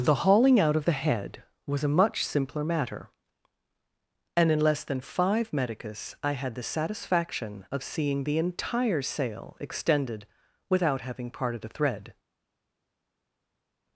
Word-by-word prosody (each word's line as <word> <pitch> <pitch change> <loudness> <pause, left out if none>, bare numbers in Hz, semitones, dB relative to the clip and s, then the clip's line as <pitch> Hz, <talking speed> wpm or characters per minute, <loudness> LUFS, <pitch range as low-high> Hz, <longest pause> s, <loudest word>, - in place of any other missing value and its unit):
The 140 +3 +3
hauling 230 +7 +7
out 155 -5 +4
of 155 0 -1
the 150 -5 +1
head 130 -9 -2 0.2
was 145 0 -2
a 145 0 +1
much 190 +6 +4
simpler 145 +1 -1
matter; 155 -5 -3 1.3
and 165 -2 +6
in 155 - +2
less 155 -1 +2
than 135 -2 -3
five 200 - 0
medicus 115 -6 -4
I 145 0 0
had 130 -3 -5
the 125 - -7
satisfaction 155 - -2
of 140 -1 -3
seeing 140 -2 -2
the 150 +3 0
entire 180 - 0
sail 125 -5 -4
extended 135 -8 -1 0.4
without 165 -8 +2
having 125 -1 -8
parted 120 -3 -4
a - - -6
thread. 120 -6 -2
145 Hz, 140 wpm, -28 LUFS, 125-165 Hz, 1.3 s, hauling